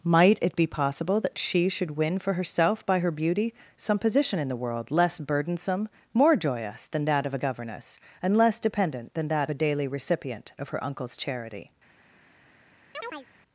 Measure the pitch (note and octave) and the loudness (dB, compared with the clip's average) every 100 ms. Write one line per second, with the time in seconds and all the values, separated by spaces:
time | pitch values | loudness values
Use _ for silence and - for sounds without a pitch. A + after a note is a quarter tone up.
0 | E3 E3 F#3 A3 F#3 - E3 - C#3 - | 4 6 8 6 2 0 0 0 -2 -2
1 | E3 G#3 A3 - - F3+ F3+ - E3 D3+ | -2 0 -2 -4 -2 0 0 0 -4 -2
2 | D#3 F#3 - F3+ F#3 - E3+ G#3+ - F#3 | -2 0 -2 -2 -2 2 2 2 0 0
3 | F3 D3+ D#3+ F3 A3+ - - - - G#3 | 0 0 0 0 -2 -6 -20 -8 -2 2
4 | A3+ A3+ C#4+ F3+ C3+ B2 B2 A#2 A#2 D#3 | 2 2 2 -2 -2 -2 -2 -4 0 2
5 | F3 - D3+ C#3+ D3 F3 - F#3 G#3+ _ | 2 0 -2 -2 0 -4 -2 -2 -4 _
6 | _ A3 D4+ C4 D3+ A#2+ G#2+ A#2 - D#3 | _ 4 4 4 2 -2 -6 -8 -6 -2
7 | D3 C#3+ C3+ C3 C#3 B2 A#2 G2 - - | 2 2 0 -2 -2 -4 -8 -8 -10 -10
8 | - - F#3 G#3+ A3+ - A3 - F3 C3 | -14 -4 0 4 4 4 -2 0 0 -2
9 | A#2 E3 D#3 D3+ C#3+ C#3+ D#3 D3 C#3 C#3 | -6 -6 -2 0 0 0 0 0 -2 -4
10 | - E3 C3+ A2 - - C#3 - C#3 C#3 | -2 -2 -2 -10 -12 -12 -8 -6 -6 -6
11 | B2 - - B2+ A2+ G2+ - _ _ _ | -8 -6 -6 -6 -8 -12 -16 _ _ _
12 | _ _ _ _ _ _ _ _ _ - | _ _ _ _ _ _ _ _ _ -14
13 | A#4 D4+ B3+ _ _ | -12 -14 -16 _ _